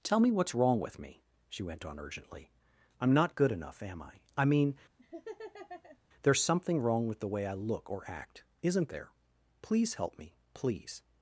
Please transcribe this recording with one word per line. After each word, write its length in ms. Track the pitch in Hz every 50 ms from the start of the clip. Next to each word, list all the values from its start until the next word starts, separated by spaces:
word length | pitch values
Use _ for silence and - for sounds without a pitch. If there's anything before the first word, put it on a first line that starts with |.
| _
"Tell 160 | - 208 220
me 120 | 226 254
what's 240 | 226 190 175 - -
wrong 260 | 117 127 127 123 110
with 180 | 76 - - -
me," 240 | 71 69 69 _ _ _ _ _ _ _
she 120 | - -
went 220 | 98 87 80 78 -
on 160 | 78 73 73
urgently. 500 | 73 73 - - - _ - - - _ _ _ _ _ _ _ _ _ _ _
"I'm 100 | 123 127
not 240 | 131 147 170 170 -
good 160 | - 143 131
enough, 300 | 110 85 80 80 - -
am 200 | 107 95 90 82
I? 200 | 78 - - - _ _ _
I 100 | - 139
mean, 300 | 139 147 147 143 143 139 - - _ _ _ - _ 320 330 _ 453 - - 440 403 _ 415 359 _ 359 349 _ - 311 _ _ _ _ _
there's 200 | - 143 135 -
something 380 | - - 165 180 - - 170 151
wrong 260 | 117 117 113 113 117
with 140 | 113 107 _
the 80 | 110 101
way 180 | 101 104 101
I 60 | 98
look 360 | 98 95 104 110 110 - _ -
or 140 | 98 95 - -
act. 340 | 90 76 64 _ _ - _ _ _ _
Isn't 280 | - 175 180 196 170 -
there? 220 | - 73 71 - _ _ _ _ _ _ _ _ _ _
Please 340 | - - - 226 233 - -
help 240 | - 92 85 - -
me, 160 | 80 80 _ _ _ _
please!" 500 | _ - - 131 104 - - - - - _ _ _ _